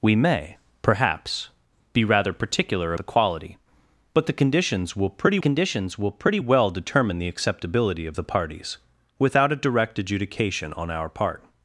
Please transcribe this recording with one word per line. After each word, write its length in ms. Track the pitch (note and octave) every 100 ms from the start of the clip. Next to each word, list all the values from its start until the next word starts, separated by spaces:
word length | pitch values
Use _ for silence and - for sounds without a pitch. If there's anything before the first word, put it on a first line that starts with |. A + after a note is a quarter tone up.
We 140 | A2
may, 420 | G#2+ D#3+ A#2 D2 - _ _
perhaps, 680 | - G#2 B2 D2+ - - - _ _ _ _
be 100 | A#2+
rather 300 | A2 G#2 G2
particular 640 | F2 - - F3+ F#2+ E2+ E2+
the 80 |
quality; 540 | - A#2 G#2 E2 F#2 - _ _ _ _ _
but 140 | D#3+ -
the 60 |
conditions 640 | - C#3 D3+ F3+ G2 F2+ G2
will 120 | G2
pretty 300 | - G3 G3
conditions 600 | D3+ C#3+ F#3+ G#2+ F#2+ -
will 120 | G2+
pretty 280 | - - G#3
well 320 | B2 C3 G#2
determine 480 | F2 - C#3+ A#2 F2
the 100 | F2
acceptability 800 | - - - E2+ A#2 A2 E2 D#2+
of 120 | D2+
the 80 |
parties 520 | F2 G2 E2 D2+ - - _ _ _ _
without 360 | C3+ C#3+ C#3+
a 20 | C#3+
direct 420 | C#3+ A#2+ A2 -
adjudication 760 | F#2+ G2 G2 - G#2 - D#2
on 160 | D#2+ E2+
our 180 | D#2+ D#2+
part. 380 | - G2 D#2 _ _